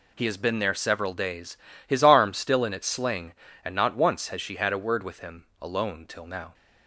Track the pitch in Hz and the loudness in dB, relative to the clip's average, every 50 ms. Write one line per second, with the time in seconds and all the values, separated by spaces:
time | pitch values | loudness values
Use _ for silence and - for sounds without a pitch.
0 | _ _ _ - 120 113 101 95 104 117 113 110 104 98 95 - - 110 107 101 | _ _ _ -4 -2 -2 -2 0 0 0 0 2 0 0 0 0 0 0 0 2
1 | 104 95 92 92 98 92 87 85 87 - - _ - - - - - _ 139 127 | 0 -4 -2 -2 -4 -4 -4 -8 -12 -16 -18 _ -20 -20 -20 -20 -4 _ 2 6
2 | 143 147 147 131 110 101 92 - - - 131 127 120 107 95 92 - - - - | 10 10 10 10 8 4 0 -6 0 0 2 2 2 -2 -4 -6 -6 -6 -4 -2
3 | 123 123 110 90 85 82 - _ - - - - _ - 92 98 107 120 85 117 | -2 -2 -2 -4 -8 -12 -16 _ -20 -20 -20 -12 _ -6 0 0 0 0 2 2
4 | 156 175 98 - - - - 90 - - 101 - 104 101 101 98 98 113 117 110 | 0 0 0 -2 -8 -8 -8 -10 -8 -10 -6 -4 -2 -2 -2 -2 -2 -2 -2 -2
5 | 95 92 85 - - 85 85 85 - _ _ _ - 87 90 95 110 104 82 80 | -4 -8 -12 -10 -14 -14 -14 -16 -20 _ _ _ -12 -6 -4 -2 -2 -4 -6 -10
6 | 82 - - 92 82 82 92 90 82 80 - _ _ _ _ _ _ | -16 -16 -16 -16 -12 -10 -10 -10 -10 -12 -18 _ _ _ _ _ _